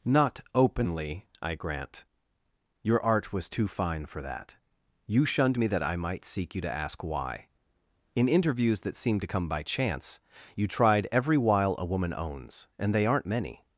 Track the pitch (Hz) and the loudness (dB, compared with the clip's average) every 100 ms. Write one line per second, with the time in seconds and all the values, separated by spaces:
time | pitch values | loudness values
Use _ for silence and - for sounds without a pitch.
0 | 120 143 139 - - 123 131 - 90 82 | 4 2 2 -2 -2 4 4 4 -2 -2
1 | 76 87 - - 82 82 85 73 - - | -4 -8 -12 -8 -6 -4 -6 -6 -8 -14
2 | _ _ _ _ _ _ _ _ 104 117 | _ _ _ _ _ _ _ _ 0 0
3 | 113 110 - 98 - - 104 - 90 80 | 2 0 0 -6 -4 -2 -2 -2 -2 -4
4 | 73 78 67 62 - - _ _ _ _ | -6 -10 -8 -10 -12 -20 _ _ _ _
5 | - 110 147 - 131 123 113 92 76 87 | 0 2 2 2 2 2 0 0 -2 -2
6 | 85 92 - - 87 95 85 67 76 - | -4 -6 -6 -6 -4 -6 -4 -6 -6 -8
7 | 82 76 65 55 - _ _ _ _ _ | -6 -6 -6 -10 -14 _ _ _ _ _
8 | _ - 123 165 165 120 117 107 98 - | _ 0 4 4 2 2 2 2 -2 -4
9 | 123 104 92 101 85 76 76 - 127 69 | 0 0 0 -2 -2 -4 -4 -2 -2 -2
10 | - - _ - - - 101 - 113 104 | -6 -12 _ -20 -14 -4 -4 4 4 4
11 | 98 123 135 151 117 101 98 - 87 92 | 2 0 2 4 4 4 4 0 -2 0
12 | 87 - 82 69 60 - - - 101 107 | -2 -2 -6 -8 -12 -14 -16 -4 0 2
13 | 104 135 - 117 76 - _ | 2 0 0 -4 -4 -10 _